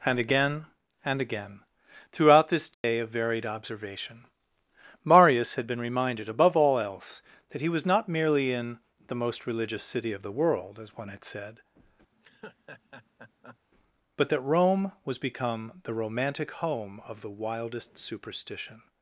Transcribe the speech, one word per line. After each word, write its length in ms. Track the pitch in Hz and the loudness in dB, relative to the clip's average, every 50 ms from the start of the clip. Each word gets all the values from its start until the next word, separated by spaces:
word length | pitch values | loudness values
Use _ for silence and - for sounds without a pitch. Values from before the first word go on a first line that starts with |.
| - | 0
And 140 | 135 127 | 0 0
again 480 | 123 117 113 131 135 139 143 147 156 156 - _ _ _ _ _ _ - | 0 2 2 2 2 4 2 0 -4 -10 -16 _ _ _ _ _ _ -6
and 160 | 143 135 135 | -4 -4 -4
again, 380 | 131 110 113 104 101 101 98 - _ _ _ _ _ _ - - - _ | -4 -4 -6 -8 -8 -12 -16 -20 _ _ _ _ _ _ -20 -20 -20 _
throughout 380 | - - 156 151 147 156 156 - | -2 6 8 10 10 10 8 6
this 200 | 175 156 - - | -2 -4 -4 -6
day 280 | _ _ - 117 117 | _ _ -2 0 0
of 120 | 117 117 110 | 0 -2 -4
varied 360 | 113 117 113 117 117 113 110 | -4 -2 -2 0 -2 -2 -4
observation, 800 | 110 107 110 107 - 113 104 107 98 98 - - - 117 117 123 _ _ _ _ _ _ _ _ _ _ _ - - - _ _ | -6 -8 -8 -8 -10 -10 -10 -10 -10 -8 -10 -10 -12 -14 -20 -20 _ _ _ _ _ _ _ _ _ _ _ -20 -20 -20 _ _
Marius 500 | 151 160 180 180 160 131 120 117 - - | 8 10 10 10 10 8 4 2 0 -2
had 120 | - 120 | -6 -4
been 120 | 117 123 120 | -4 -6 -6
reminded, 480 | 117 120 123 127 127 127 123 110 107 | -4 -4 -2 -2 -2 -2 -4 -6 -8
above 300 | 110 107 120 165 180 170 | -8 2 4 4 6 6
all 220 | 165 151 143 135 120 | 6 4 4 4 2
else, 420 | 107 101 98 92 - - - - _ - - - _ _ | 0 -4 -6 -10 -12 -14 -14 -14 _ -20 -20 -20 _ _
that 100 | - 113 | -10 -6
he 80 | 143 170 | -4 -2
was 160 | 170 160 131 | -4 -2 0
not 240 | 180 175 226 220 - | 0 0 0 0 -2
merely 420 | 165 160 160 156 151 143 135 131 | -4 -2 0 2 2 2 2 0
in 280 | 123 120 120 120 120 - _ _ _ _ _ | -2 -2 -4 -8 -10 -12 _ _ _ _ _
"the 100 | - 127 | -8 -4
most 300 | 120 120 120 113 - - | -2 -2 -2 -4 -4 -6
religious 380 | 127 113 113 113 104 110 104 - | -6 -4 -4 -4 -4 -6 -8 -8
city 280 | - - 123 110 113 | -6 -6 -4 -4 -4
of 120 | 101 98 98 | -6 -6 -8
the 80 | 101 | -8
world," 480 | 101 127 160 165 139 117 92 95 104 110 | -4 0 0 0 0 -2 -4 -10 -14 -16
as 180 | 110 104 - | -18 -16 -14
one 120 | - 107 101 | -14 -14 -14
had 140 | 98 98 - | -14 -12 -12
said, 380 | - - 104 101 104 113 - _ _ _ _ - _ _ _ _ _ _ _ _ - _ _ - 185 - _ _ - 139 123 _ _ - 120 107 _ _ _ 110 - _ _ _ 120 120 _ _ _ _ _ _ _ _ _ _ _ _ | -12 -10 -10 -12 -12 -16 -20 _ _ _ _ -20 _ _ _ _ _ _ _ _ -20 _ _ -20 -20 -20 _ _ -20 -20 -20 _ _ -20 -20 _ _ _ _ -20 -20 _ _ _ -20 -20 _ _ _ _ _ _ _ _ _ _ _ _
but 140 | - 143 139 | -2 0 0
that 100 | 151 135 | 0 -2
Rome 520 | 127 139 156 175 180 185 190 196 196 190 - _ _ | 0 2 4 4 4 4 4 2 -2 -4 -8 _ _
was 140 | 147 127 - | -6 -6 -4
become 640 | - 131 - - 127 120 117 110 110 110 - - | -6 -8 -4 -2 -4 -2 -2 -4 -8 -12 -14 -12
the 100 | _ - | _ -6
romantic 600 | 113 113 110 107 110 120 131 143 139 - 156 - | -4 -4 -4 -2 -2 -2 -2 -2 -2 -4 -8 -8
home 500 | - - - 165 151 117 107 98 98 107 - | -6 -6 -4 -4 -2 -4 -6 -10 -12 -14 -14
of 160 | - 110 110 | -14 -14 -12
the 100 | - 107 | -12 -12
wildest 680 | 101 104 107 110 113 113 117 117 117 120 - - _ - | -10 -6 -6 -4 -4 -4 -6 -6 -8 -10 -12 -12 _ -12
superstition. 840 | - - 117 - - 113 95 - - - 104 - - - 113 110 _ _ _ _ | -8 -8 -8 -10 -10 -10 -12 -10 -10 -10 -12 -12 -12 -14 -16 -20 _ _ _ _